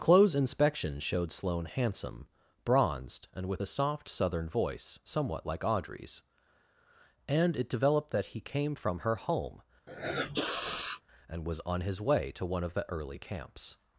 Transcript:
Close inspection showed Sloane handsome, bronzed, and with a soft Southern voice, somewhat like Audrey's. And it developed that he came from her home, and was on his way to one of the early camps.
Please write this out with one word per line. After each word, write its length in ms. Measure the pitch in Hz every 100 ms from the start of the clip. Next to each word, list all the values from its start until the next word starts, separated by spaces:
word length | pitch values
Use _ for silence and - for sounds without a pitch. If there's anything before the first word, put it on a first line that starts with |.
Close 320 | - 185 208
inspection 640 | 139 131 - 147 - 80 71
showed 320 | - 92 85
Sloane 340 | - 95 85
handsome, 640 | 82 - 120 - - 55 67 _ _ _
bronzed, 640 | - 127 101 67 64 - -
and 120 | - 92
with 140 | 95
a 60 |
soft 420 | 98 - 143 151 -
Southern 400 | - 92 82 82
voice, 520 | 117 85 62 - -
somewhat 420 | - 156 131 78
like 200 | 87 101
Audrey's. 560 | 101 107 - - - - _ _ _ _ _ _ _ _ - _ -
And 300 | 147 175 127
it 120 | 123
developed 420 | 117 135 151 -
that 160 | 107 -
he 120 | 110
came 360 | - 143 147
from 240 | 147 98 87
her 180 | 113 110
home, 440 | - 156 67 50 _ _ - - - - - - - - - - - - _ - -
and 200 | 85 80
was 140 | 78
on 200 | 85 90
his 180 | 90 92
way 320 | 107 139 69
to 120 | -
one 180 | 90 90
of 120 | 85
the 120 | 101 -
early 260 | 82 71 69
camps. 640 | - 92 65 - - - _